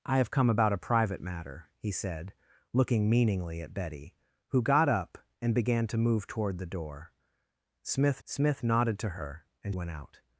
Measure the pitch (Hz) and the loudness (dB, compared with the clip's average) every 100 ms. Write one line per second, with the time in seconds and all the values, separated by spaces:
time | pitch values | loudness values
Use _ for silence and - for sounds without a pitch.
0 | - 131 123 139 123 113 107 98 - 117 | 0 0 2 4 4 4 2 0 2 2
1 | 107 95 90 87 85 69 - _ 107 - | 2 -2 -6 -8 -8 -12 -16 _ -6 -4
2 | 98 80 92 - _ _ _ 123 127 113 | -4 -6 -8 -14 _ _ _ 0 2 2
3 | 104 120 113 95 85 82 80 95 85 73 | 4 4 4 2 -2 -6 -6 -6 -6 -6
4 | 69 _ _ _ _ 131 117 143 156 107 | -14 _ _ _ _ 0 4 4 4 2
5 | 85 - _ _ 117 117 113 117 113 113 | -2 -12 _ _ 0 2 2 0 0 0
6 | 117 110 - - 104 90 87 90 78 71 | 2 0 -2 -4 -2 -2 -6 -6 -6 -10
7 | 80 _ _ _ _ _ _ _ - - | -14 _ _ _ _ _ _ _ -6 0
8 | 143 131 - - 147 143 117 117 117 104 | 0 0 -8 -2 0 0 0 2 2 0
9 | 107 85 73 73 _ _ 101 92 85 78 | -4 -6 -8 -10 _ _ -6 -4 -4 -8
10 | 67 - _ | -12 -20 _